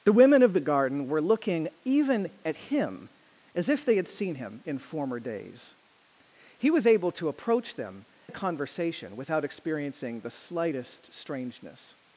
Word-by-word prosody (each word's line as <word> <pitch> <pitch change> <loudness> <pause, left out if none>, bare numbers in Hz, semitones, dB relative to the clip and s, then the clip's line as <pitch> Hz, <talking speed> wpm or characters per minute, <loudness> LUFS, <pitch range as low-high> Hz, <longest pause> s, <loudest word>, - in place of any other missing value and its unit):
The 205 - +7
women 260 +4 +10
of 245 -6 +8
the - - +4
garden 140 -1 +1
were 155 +3 +1
looking 195 -5 +1 0.2
even 265 - +2
at 160 -2 -2
him 285 - -3 0.4
as 175 +8 -2
if 295 0 +1
they 230 - +5
had 185 -3 0
seen 190 -6 -4
him 125 -3 -11
in 150 -4 -4
former 135 -3 -6
days. 115 - -11 0.8
He 265 +5 +3
was 320 -7 +4
able 210 -6 +6
to 165 - -4
approach 230 - -1
them 100 -1 -10 0.2
a - - -18
conversation 165 -1 -4
without 150 +4 -2
experiencing 140 -6 -6
the 120 - -9
slightest 165 0 -6
strangeness. 130 -5 -10
165 Hz, 160 wpm, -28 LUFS, 140-220 Hz, 0.8 s, women